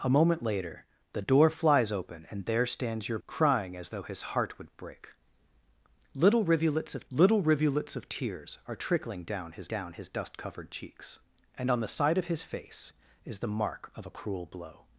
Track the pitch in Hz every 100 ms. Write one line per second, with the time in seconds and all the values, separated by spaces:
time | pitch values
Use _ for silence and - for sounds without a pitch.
0 | 127 139 165 170 117 101 87 - _ _
1 | _ 107 98 135 156 160 160 143 110 101
2 | 87 82 80 104 95 113 123 - 120 113
3 | 110 110 - - 151 123 92 90 87 104
4 | - 98 - 127 107 - 80 - 85 71
5 | - _ _ _ _ _ _ _ _ _
6 | _ 131 180 226 170 165 160 147 160 127
7 | - 123 190 220 156 151 151 139 147 120
8 | - - 120 87 76 - - 113 - 170
9 | 120 92 85 101 85 - 90 107 87 82
10 | 90 110 92 - 98 - 85 - - -
11 | - - _ _ _ - 127 120 110 -
12 | 151 175 170 160 - 101 - - - -
13 | _ _ 160 101 110 107 101 - - -
14 | 92 - 107 95 85 90 82 80 _